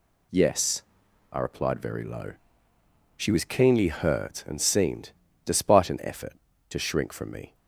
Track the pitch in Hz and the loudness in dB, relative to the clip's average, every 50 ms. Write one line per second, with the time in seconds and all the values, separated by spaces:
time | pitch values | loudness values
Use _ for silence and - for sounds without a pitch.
0 | _ _ _ _ _ _ - 90 87 67 - - - - - - _ _ _ _ | _ _ _ _ _ _ 2 2 2 4 2 -2 -2 -2 -4 -4 _ _ _ _
1 | _ _ _ _ _ _ - 64 64 62 - - 69 65 65 58 58 57 57 57 | _ _ _ _ _ _ -6 -6 -6 -6 -6 -4 -2 -2 -2 -2 -6 -8 -8 -8
2 | 57 55 58 57 52 50 50 _ _ _ _ _ _ _ _ _ _ _ _ _ | -8 -8 -10 -10 -10 -12 -14 _ _ _ _ _ _ _ _ _ _ _ _ _
3 | _ _ _ - - - 107 - - _ - - 127 131 123 117 101 82 76 - | _ _ _ -6 0 2 2 2 0 _ 2 4 6 6 6 4 2 0 0 0
4 | - 82 69 55 50 - - - - - - 73 - - - 104 95 73 60 55 | 0 0 0 0 -4 -8 -12 -14 -12 -10 -6 -2 -2 0 2 2 2 0 -2 -6
5 | - - _ _ _ _ _ _ _ - - - - - 110 98 90 - 73 - | -12 -18 _ _ _ _ _ _ _ -2 -2 -2 4 6 6 6 6 4 -6 -6
6 | - - - - - - - _ _ _ _ _ _ _ - - - - - 78 | -6 -10 -10 -10 -14 -14 -14 _ _ _ _ _ _ _ -8 -6 -4 -2 -2 -2
7 | 65 - - - - 53 50 52 - - _ _ _ | -2 -2 -6 -10 -12 -10 -10 -14 -16 -16 _ _ _